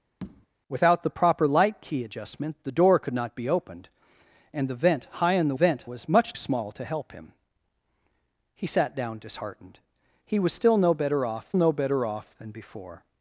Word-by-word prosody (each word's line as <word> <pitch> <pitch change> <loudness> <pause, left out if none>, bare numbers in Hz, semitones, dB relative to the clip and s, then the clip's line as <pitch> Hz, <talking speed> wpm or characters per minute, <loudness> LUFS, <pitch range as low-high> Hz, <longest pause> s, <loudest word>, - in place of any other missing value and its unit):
Without 175 0 +3
the 160 - -1
proper 170 -1 +3
light 190 +8 +3
key 140 -6 -5
adjustment, 120 +8 -9
the 135 - -7
door 180 +4 +6
could 140 - -8
not 120 -3 -4
be 120 +1 -6
opened. 95 - -3 0.6
And 140 -3 -3
the 130 - -5
vent 160 0 +1
high 175 +1 +1
in 170 -6 +2
the 135 - -2
vent 160 -1 +2
was 120 +2 -10
much 230 +7 +4
small 115 -6 -4
to - - -10
help 155 -3 -7
him. 80 - -18 1.2
He - - -7
sat - - 0
down, 115 -4 -5
disheartened. - - -11 0.5
He 210 - -2
was 175 -4 +1
still 230 -2 +4
no 175 -3 +4
better 145 -3 -1
off 110 - -8
no 165 -3 +4
better 135 -3 -1
off 105 0 -8
than 110 - -14
before. 110 -1 -16
145 Hz, 180 wpm, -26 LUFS, 120-175 Hz, 1.2 s, door